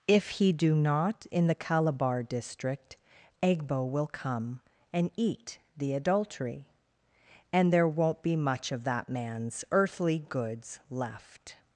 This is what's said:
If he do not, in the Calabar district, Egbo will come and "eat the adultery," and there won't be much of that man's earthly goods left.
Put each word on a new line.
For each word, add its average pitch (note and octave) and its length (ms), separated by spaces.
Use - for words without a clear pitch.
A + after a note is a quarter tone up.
If G3+ 240
he G3 200
do D#3 240
not, D3+ 560
in E3+ 160
the D#3+ 80
Calabar C3+ 680
district, - 760
Egbo C#3+ 480
will D3 180
come B2 520
and F3 240
"eat - 440
the C#3 160
adultery," C#3+ 760
and F3+ 200
there E3+ 140
won't D#3+ 360
be E3 120
much C#3+ 360
of B2 140
that B2 240
man's A#2 640
earthly E3+ 580
goods A2+ 520
left. A#2+ 680